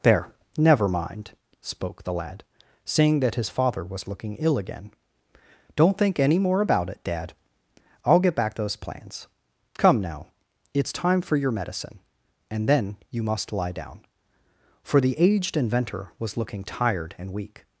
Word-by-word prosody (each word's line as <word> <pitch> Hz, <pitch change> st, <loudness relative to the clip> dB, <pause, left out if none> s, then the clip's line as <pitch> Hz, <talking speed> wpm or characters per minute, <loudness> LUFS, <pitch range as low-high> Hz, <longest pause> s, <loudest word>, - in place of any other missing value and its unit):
"There, -, -, +4 dB, 0.2 s
never 155 Hz, -9 st, +6 dB
mind!" 90 Hz, +3 st, -4 dB, 0.3 s
spoke -, -, -7 dB
the 90 Hz, -, -4 dB
lad, 85 Hz, -2 st, -7 dB, 0.4 s
seeing 155 Hz, -1 st, +4 dB
that 125 Hz, -4 st, +1 dB
his 115 Hz, -4 st, -1 dB
father 130 Hz, -9 st, 0 dB
was 95 Hz, 0 st, -8 dB
looking 105 Hz, +2 st, -7 dB
ill 155 Hz, -3 st, +2 dB
again. 100 Hz, 0 st, -8 dB, 0.8 s
"Don't 175 Hz, +6 st, +5 dB
think 200 Hz, -6 st, +1 dB
any 145 Hz, +6 st, +5 dB
more 190 Hz, 0 st, +2 dB
about 90 Hz, -, +2 dB
it, 95 Hz, -, -12 dB
dad. 85 Hz, 0 st, -5 dB, 0.7 s
I'll -, -, +7 dB
get 180 Hz, -2 st, +2 dB
back 110 Hz, -2 st, -1 dB
those 105 Hz, -2 st, -2 dB
plans. 105 Hz, -, -11 dB, 0.5 s
Come, -, -, +6 dB
now. 80 Hz, -4 st, -8 dB, 0.5 s
It's 140 Hz, -1 st, 0 dB
time 180 Hz, +1 st, +2 dB
for 175 Hz, -3 st, -1 dB
your 140 Hz, -2 st, +1 dB
medicine, 105 Hz, -6 st, -6 dB, 0.5 s
and 110 Hz, 0 st, -3 dB
then 105 Hz, -9 st, +2 dB
you 120 Hz, -3 st, -3 dB
must 110 Hz, -1 st, -3 dB
lie 90 Hz, -3 st, -2 dB
down." -, -, -11 dB, 0.8 s
For 145 Hz, -, +4 dB
the 130 Hz, -1 st, +2 dB
aged 185 Hz, +1 st, +4 dB
inventor 115 Hz, -, -1 dB
was 110 Hz, -1 st, -6 dB
looking 105 Hz, -4 st, -4 dB
tired 100 Hz, -6 st, -2 dB
and 95 Hz, +2 st, -9 dB
weak. 105 Hz, +1 st, -9 dB
110 Hz, 160 wpm, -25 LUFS, 95-150 Hz, 0.8 s, I'll